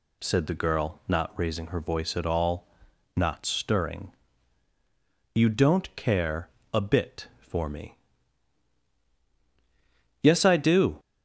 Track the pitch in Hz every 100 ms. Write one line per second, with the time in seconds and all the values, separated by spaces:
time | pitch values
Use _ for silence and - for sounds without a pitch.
0 | _ _ - 95 78 80 85 80 76 -
1 | - 87 80 - 85 78 80 87 78 80
2 | 80 90 82 82 85 87 _ _ - _
3 | _ - 85 - - - - 104 80 82
4 | 92 _ _ _ _ _ _ _ _ _
5 | _ _ _ 113 117 107 139 185 - -
6 | - 98 82 78 - _ _ 110 104 127
7 | - - - _ _ 87 76 73 - _
8 | _ _ _ _ _ _ _ _ _ _
9 | _ _ _ _ _ _ _ _ _ _
10 | _ _ 139 170 196 170 151 180 131 78
11 | _ _